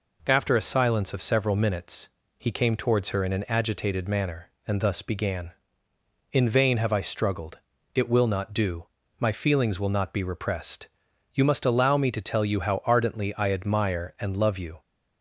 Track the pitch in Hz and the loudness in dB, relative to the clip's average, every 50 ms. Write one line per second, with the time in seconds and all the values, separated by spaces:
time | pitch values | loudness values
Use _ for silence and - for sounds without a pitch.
0 | _ _ _ _ - - 135 135 - - 131 110 - - - 131 127 120 113 107 | _ _ _ _ 0 2 2 2 2 2 0 2 2 2 2 2 2 2 2 0
1 | 98 - - 95 - - 120 110 101 110 101 101 110 107 92 87 - - - - | -2 -2 -4 -2 0 0 0 2 2 0 0 2 2 0 0 -4 -6 -4 -4 -4
2 | - - _ _ _ _ _ _ - 120 - - 123 117 113 - - 123 113 104 | -4 -8 _ _ _ _ _ _ -6 -4 -2 0 0 0 0 0 0 0 0 0
3 | 98 - - 101 95 92 95 95 101 - 113 113 113 113 104 - - 104 92 92 | 0 0 -2 -2 0 0 -2 -2 -2 0 -2 0 0 -2 -4 -2 -2 -2 -2 -2
4 | 90 101 104 101 98 90 82 82 - _ _ _ _ - 104 98 110 104 95 - | -2 -2 -2 -2 -2 -4 -6 -10 -16 _ _ _ _ -4 -2 0 0 0 0 -2
5 | - - 110 101 107 101 95 90 87 85 - _ _ _ _ _ _ _ _ _ | -4 -4 -4 -2 -2 -2 -2 -4 -8 -10 -16 _ _ _ _ _ _ _ _ _
6 | _ _ _ _ _ _ - 135 123 113 107 131 135 131 123 110 113 107 107 101 | _ _ _ _ _ _ 0 2 2 4 4 4 4 4 2 0 0 0 0 0
7 | 92 - - - 117 101 95 87 82 78 - - _ _ _ _ _ _ _ 127 | 0 -2 -2 0 0 -2 -2 -4 -8 -12 -14 -18 _ _ _ _ _ _ _ -2
8 | 123 120 117 123 123 113 104 95 98 - 104 117 107 95 87 85 87 _ _ _ | 0 4 4 4 4 4 2 0 -2 -2 -2 0 0 0 -2 -6 -10 _ _ _
9 | _ _ _ _ 120 113 104 - - 151 147 139 123 110 95 87 101 98 101 101 | _ _ _ _ -2 -2 -2 0 0 2 2 2 2 0 0 -2 -2 0 0 0
10 | 95 - - 101 92 90 90 - - - 92 82 - - - - - _ _ _ | -2 -2 -2 -4 -2 -2 -4 -4 -4 -4 -4 -4 -4 -6 -6 -6 -8 _ _ _
11 | _ _ _ _ _ _ _ - 135 143 139 - - 135 117 123 127 135 143 143 | _ _ _ _ _ _ _ 0 2 2 2 2 2 2 2 4 4 4 2 2
12 | 139 131 110 107 98 - - 110 107 104 104 98 85 104 98 - - - 120 120 | 2 0 -2 -4 -6 -2 0 0 0 2 0 0 0 0 -2 -2 2 2 2 4
13 | 113 110 - 110 101 101 101 - 104 101 98 92 95 101 104 107 104 98 90 85 | 2 0 -2 -2 -4 -4 -2 -2 0 0 0 0 0 0 0 0 0 0 -2 -4
14 | 87 92 _ - - 98 95 98 107 107 101 98 90 80 80 - _ _ _ _ | -6 -8 _ -8 -6 -4 0 2 2 2 0 -2 -8 -8 -10 -14 _ _ _ _
15 | _ _ _ _ | _ _ _ _